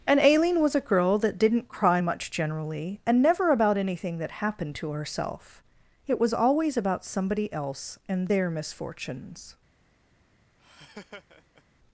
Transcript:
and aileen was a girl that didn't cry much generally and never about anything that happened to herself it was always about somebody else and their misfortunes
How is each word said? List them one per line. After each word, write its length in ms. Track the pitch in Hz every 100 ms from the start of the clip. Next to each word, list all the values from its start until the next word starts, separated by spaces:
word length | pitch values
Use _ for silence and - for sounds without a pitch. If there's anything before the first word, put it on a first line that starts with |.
| -
and 120 | 277
aileen 400 | 277 311 339 349
was 160 | 302
a 60 | 285
girl 360 | - 190 180 208
that 180 | 214 190
didn't 320 | 220 233 -
cry 320 | - 196 175
much 320 | 175 - -
generally 680 | - 156 156 156 156 165 202 -
and 160 | 247
never 300 | 285 349 359
about 260 | 247 214 202
anything 400 | 190 175 180 165
that 140 | 160
happened 440 | - 208 214 151 143
to 160 | 156
herself 720 | 147 147 - - - - - _ _ _ _ -
it 100 | 247
was 140 | 233
always 460 | 226 240 294 320 254
about 260 | 190 185
somebody 480 | - 202 190 208 214
else 480 | 156 139 139 - - -
and 220 | 185 185
their 240 | 202 180
misfortunes 1040 | 160 156 - 156 - - 135 185 175 - - _ _ _ _ _ _ _ _ _ _ _ - 147 214 185 202 _ 160 _ _ _ _ _